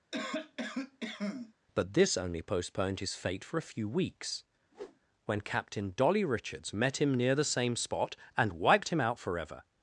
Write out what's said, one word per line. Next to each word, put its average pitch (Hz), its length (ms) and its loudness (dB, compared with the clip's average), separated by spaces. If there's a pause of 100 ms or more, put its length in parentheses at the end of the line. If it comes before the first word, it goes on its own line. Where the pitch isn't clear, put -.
(1700)
But 98 200 0
this 190 240 4
only 87 240 -2
postponed 95 580 0
his 98 140 -4
fate 95 300 -4
for - 140 -6
a 156 100 -6
few 107 200 -4
weeks, - 560 -4 (800)
when 104 160 0
Captain 101 540 -4
Dolly 185 280 4
Richards 107 500 -4
met 127 280 0
him 143 120 4
near 127 220 4
the 147 80 2
same 123 320 0
spot - 400 -2 (220)
and 107 160 4
wiped 131 360 4
him 160 120 2
out 120 180 0
forever. 87 460 -6 (180)